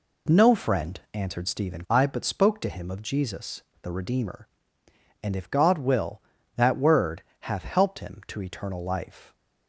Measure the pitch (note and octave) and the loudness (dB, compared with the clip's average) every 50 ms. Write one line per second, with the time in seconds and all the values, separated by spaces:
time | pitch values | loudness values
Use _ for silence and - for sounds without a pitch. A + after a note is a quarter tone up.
0 | _ _ _ _ _ - D#3+ F#3+ A3 A#3+ A#3 G#3 - - G2 E2+ D#2 E2 F2+ - | _ _ _ _ _ 4 6 8 8 6 6 4 2 0 0 0 0 -4 -8 -12
1 | _ _ - G#2+ G2 F#2 - - F2+ - - - G2+ F#2 F2 E2 E2 _ A2 B2+ | _ _ -4 -4 -4 -2 -4 -4 -6 -6 -4 -4 -4 -4 -4 -8 -2 _ 2 4
2 | C#3 C#3 - B2 - - - _ G3 G#3+ G#3+ - - - - E2+ E2+ F2+ F#2+ G2 | 4 2 -2 -4 -6 -6 0 _ 2 2 2 0 -6 -6 -6 -6 -6 -6 -6 -6
3 | G#2+ - C3+ C#3+ C#3+ A2+ G2+ - - - - - _ _ _ _ - F2+ F2 F#2 | -6 -4 -2 -2 -2 -2 -4 -10 -10 -12 -14 -14 _ _ _ _ -8 -6 -6 -4
4 | F#2 G#2 B2 C3 A#2 F#2 - - - _ _ _ _ _ _ _ _ _ _ _ | -4 -2 -2 -2 -2 -4 -6 -12 -18 _ _ _ _ _ _ _ _ _ _ _
5 | _ _ _ _ - G#2 F#2+ F#2+ - _ - C#3 D3+ F3 F#3 D#3+ C3 C3 C3+ G#2+ | _ _ _ _ -4 -4 -2 -4 -4 _ 2 4 4 4 4 2 2 0 2 2
6 | E2+ E2+ - - _ _ _ _ _ _ _ - A#2+ B2+ B2 - C3+ D#3 D#3+ C3 | 0 -4 -8 -14 _ _ _ _ _ _ _ 2 2 2 4 2 4 4 4 4
7 | F#2+ D#2+ D#2+ - _ _ _ _ - - A2 F#2+ - - - F#3 G3 G3 - - | 2 0 -4 -8 _ _ _ _ -6 -6 -6 -6 -6 -2 2 2 2 2 0 -10
8 | - F2 - G#2+ - - - A2 F#2+ F#2 - - - G2 F#2 F2+ F2 F2+ F#2 F2+ | -12 -12 -12 -14 -16 -10 -8 -8 -8 -8 -8 -8 -8 -6 -6 -6 -4 -4 -4 -4
9 | E2+ - - - - - _ _ _ _ _ _ _ | -4 -8 -16 -20 -20 -20 _ _ _ _ _ _ _